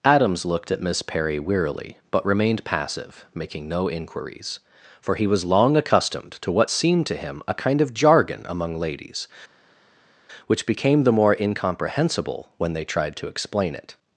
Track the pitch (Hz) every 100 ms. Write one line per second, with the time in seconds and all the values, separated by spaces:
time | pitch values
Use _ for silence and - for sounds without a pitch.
0 | 135 143 117 87 90 85 - 95 90 87
1 | - 82 78 76 78 98 78 65 - -
2 | _ 95 95 101 107 110 - 80 71 -
3 | 71 - - 82 80 78 76 85 92 82
4 | 82 - 73 - - - _ _ - -
5 | - 92 104 101 87 95 123 151 - 98
6 | - - - - - 90 - - 165 175
7 | 147 - 73 143 - - 127 143 143 110
8 | 151 160 85 - - 87 85 82 82 71
9 | - - - - - _ _ _ _ _
10 | _ _ _ - - 113 - 110 135 147
11 | 127 110 104 101 104 101 95 87 80 -
12 | 165 - 73 62 - _ 85 80 78 82
13 | 78 78 82 - - 104 90 69 - -
14 | _